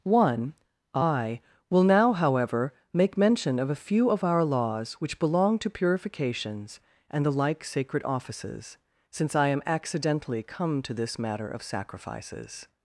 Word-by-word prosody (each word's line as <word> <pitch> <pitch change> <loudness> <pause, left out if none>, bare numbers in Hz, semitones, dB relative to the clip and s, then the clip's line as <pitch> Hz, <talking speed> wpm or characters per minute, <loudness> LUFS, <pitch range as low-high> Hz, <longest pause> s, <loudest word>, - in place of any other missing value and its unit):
One, 150 - +3 0.4
I 120 -8 0 0.3
Will 180 0 +6
now, 200 +5 +7
however, 130 - +1 0.2
make 185 +3 +2
mention 200 - +3
of 130 +2 -1
a 150 - -2
few 215 - +2
of 205 -4 +1
our 170 -1 +3
laws 115 -6 -2
which 155 - -6
belong 180 +6 +3
to 220 - -3
purifications, 145 - -3 0.3
and 145 0 -1
the 150 - +3
like 145 +2 0
sacred 140 +1 -3
offices, 130 -5 -7 0.4
since 155 -1 -2
I 145 -1 +5
am 140 0 0
accidentally 155 -7 -2
come 160 - -3
to 130 - -7
this 115 0 -4
matter 110 -2 -5
of - - -10
sacrifices. - - -10
150 Hz, 150 wpm, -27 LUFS, 125-180 Hz, 0.4 s, now